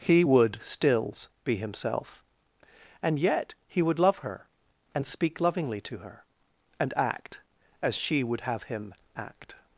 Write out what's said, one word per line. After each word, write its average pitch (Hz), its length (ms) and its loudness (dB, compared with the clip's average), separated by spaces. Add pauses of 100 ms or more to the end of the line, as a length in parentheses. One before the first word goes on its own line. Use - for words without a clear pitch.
He 175 220 6
would 123 420 6
stills - 640 0 (140)
be 117 140 -2
himself, 110 640 -6 (800)
and 156 160 0
yet 190 360 0 (120)
he 180 160 -2
would 160 160 0
love 185 200 4
her, 98 280 -10 (480)
and 143 100 -2
speak - 360 -4
lovingly 165 420 -2
to 110 160 -10
her, 92 240 -16 (560)
and 135 180 -2
act - 420 -4 (440)
as 123 140 0
she 143 260 0
would 117 180 -2
have 117 240 -6
him 104 300 -8 (220)
act. - 400 -14 (220)